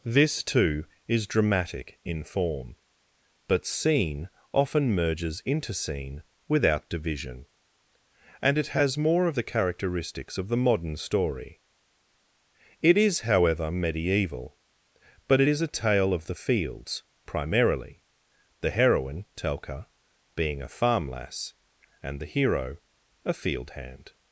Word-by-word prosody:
This, 140 +5 +5
too, 75 0 +2 0.2
is 115 -2 +1
dramatic 100 -5 0
in 80 -3 -5
form, 75 -11 -4 0.7
but - - +1
scene 90 - +1 0.2
often 140 -4 +2
merges 85 +1 -2
into 140 -4 -2
scene 70 -4 -3 0.2
without 135 - +2
division, 70 -6 -6 1.0
and 140 +2 +4
it 150 - +1
has 140 -1 +2
more 165 +4 +3
of 160 -5 -2
the 120 - 0
characteristics 90 -1 -3
of 95 +1 -4
the 120 +1 0
modern 85 -11 +1
story. - - -3 1.2
It 175 +3 +8
is, 205 -4 +5
however, 85 -7 +3
medieval, 85 -4 -1 0.7
but 135 0 +6
it 140 - +6
is 150 +2 +2
a 165 - +1
tale 100 -7 +2
of 80 -2 -4
the - - -5
fields, - - -2 0.2
primarily, - - 0 0.6
the - - +1
heroine, 70 +9 +2
Telka, 70 -3 -6 0.5
being 75 -3 -2
a 60 - -9
farm 120 - +1
lass, 65 0 -7 0.5
and 70 +1 -7
the - - -8
hero 70 - 0 0.5
a - - 0
field 60 - -4
hand. 65 -1 -14
90 Hz, 125 wpm, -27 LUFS, 75-125 Hz, 1.2 s, It